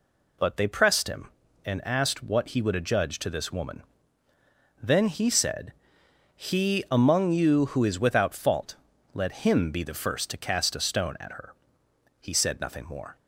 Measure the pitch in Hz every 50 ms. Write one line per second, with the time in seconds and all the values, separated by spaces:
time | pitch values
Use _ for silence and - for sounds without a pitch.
0 | _ _ _ _ _ _ _ _ 92 90 - - 104 101 - - 214 208 - -
1 | - - - 52 - - _ _ _ _ _ _ _ 104 98 98 - - 123 131
2 | 139 135 - - 120 104 101 120 - - - 127 107 110 92 90 85 - 113 104
3 | 87 73 - - - 95 82 80 - - - 90 82 - 50 - - _ _ _
4 | _ _ _ _ _ _ _ _ _ _ _ _ _ _ _ _ - 101 143 185
5 | 220 208 156 - 214 240 - - - - - - - - - _ _ _ _ _
6 | _ _ _ _ _ _ _ _ - - 185 185 190 196 196 190 - _ 131 123
7 | 123 139 160 185 196 180 170 170 170 156 147 147 143 135 - 131 117 107 90 90
8 | 117 123 - 113 98 92 - - - 139 92 71 - - - _ _ _ _ _
9 | _ _ _ 104 95 90 - - - 220 220 123 87 80 73 87 78 76 76 -
10 | - 92 - - - - - - - - 95 87 - - - 78 - - - 104
11 | 90 76 69 - - - - - - - - _ _ _ _ _ _ _ _ _
12 | _ _ _ _ - - 87 - - 85 71 - 69 - - 65 62 - 73 67
13 | 50 - - _ _